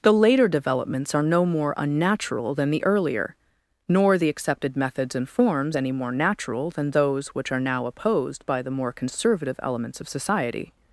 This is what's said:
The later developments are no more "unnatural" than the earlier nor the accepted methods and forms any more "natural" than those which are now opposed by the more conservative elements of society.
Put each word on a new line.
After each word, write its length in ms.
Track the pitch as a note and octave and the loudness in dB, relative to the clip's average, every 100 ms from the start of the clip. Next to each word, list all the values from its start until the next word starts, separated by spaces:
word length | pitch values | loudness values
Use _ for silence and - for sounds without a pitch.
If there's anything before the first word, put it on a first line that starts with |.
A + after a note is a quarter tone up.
The 100 | G#3+ | 6
later 340 | G#3+ A3 C4 A3+ | 6 6 6 4
developments 640 | D3+ C#3 C3 - D3 C#3 | 2 0 -2 -2 -4 0
are 100 | D3 | 0
no 220 | D3+ E3+ | 2 4
more 280 | F3 D#3 D3 - | 2 2 -2 -2
"unnatural" 760 | D3 D3 F3 G#3 - A#2+ A#2 | -2 0 2 0 -2 -4 -4
than 160 | C#3+ C#3+ | -2 0
the 120 | D#3 | 0
earlier 520 | - G3+ D#3+ A2 - - _ _ _ _ - | 0 0 0 -2 -6 -8 _ _ _ _ 0
nor 260 | F3+ G3 F#3 | 4 4 4
the 120 | D#3+ | 2
accepted 480 | - - C#3 C#3 C3+ | 0 -4 -2 -2 -2
methods 380 | C3+ - C3 | -2 -2 -4
and 120 | C3 C3 | -4 -4
forms 500 | - B3 D3 D3 | 2 2 2 -2
any 160 | D3+ C3 | -2 -2
more 200 | C3 B2 | -4 -4
"natural" 580 | B2+ E3+ G#3 - A#2 D#3+ | 0 0 -2 -6 -4 -4
than 220 | D#3+ D3 | -4 0
those 380 | D3 C#3+ C#3 C#3 | 2 2 0 -4
which 220 | C3 C3 | -8 -4
are 80 | C3 | -2
now 280 | C3 B2+ B2 | -2 -2 -4
opposed 580 | - G#3+ G3 C3+ C3+ | -4 0 0 -2 -8
by 160 | - C3 | -4 -4
the 80 | C3 | -4
more 240 | C3+ B2 | -4 -4
conservative 680 | - B2+ - A#3 G3 C#3 - | -4 -6 0 0 0 -2 -4
elements 360 | C3+ A#2+ A#2+ - | -4 -4 -6 -10
of 80 | C#3+ | -10
society. 680 | C#3 - G3+ A#2+ - - _ _ | -6 -2 0 0 -4 -10 _ _